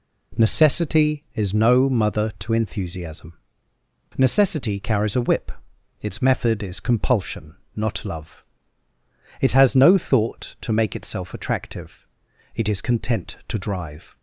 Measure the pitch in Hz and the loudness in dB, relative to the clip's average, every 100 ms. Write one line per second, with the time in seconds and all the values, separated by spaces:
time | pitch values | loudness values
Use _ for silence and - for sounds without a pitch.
0 | _ _ _ - 113 - 156 - 170 160 | _ _ _ 0 2 6 4 4 2 0
1 | 151 151 _ - 101 107 113 127 135 123 | 0 -2 _ -4 -2 2 4 4 2 2
2 | 107 104 110 - - 113 110 - 90 90 | 0 0 -4 -4 -2 0 0 -4 -6 -6
3 | 85 76 80 - _ _ _ _ _ _ | -6 -8 -10 -20 _ _ _ _ _ _
4 | _ - 131 - 196 151 110 98 - 104 | _ 0 2 4 2 2 -2 -4 0 0
5 | 107 127 123 165 - - - _ _ _ | 0 0 0 -2 -2 -8 -10 _ _ _
6 | 107 - 131 127 117 107 98 - - 117 | -4 0 0 2 0 -2 -2 -4 0 0
7 | - 113 - - 78 - _ - 110 - | 2 0 -2 -10 -12 -20 _ -4 -4 -4
8 | 104 82 76 - _ _ _ _ _ _ | -6 -8 -10 -20 _ _ _ _ _ _
9 | _ _ _ - 131 135 135 131 143 196 | _ _ _ -2 2 4 4 6 6 4
10 | - 123 110 - - - - 110 110 107 | 2 0 0 -8 -12 -8 -4 -2 -2 0
11 | - 101 90 110 - 107 - 98 85 - | -2 -2 -6 -8 -4 -6 -6 -12 -12 -18
12 | _ _ _ _ _ - 104 101 - 117 | _ _ _ _ _ -2 0 0 0 0
13 | - 113 - - - 107 107 95 80 73 | 0 -2 -2 -14 -6 -6 -4 -6 -6 -12
14 | - _ | -18 _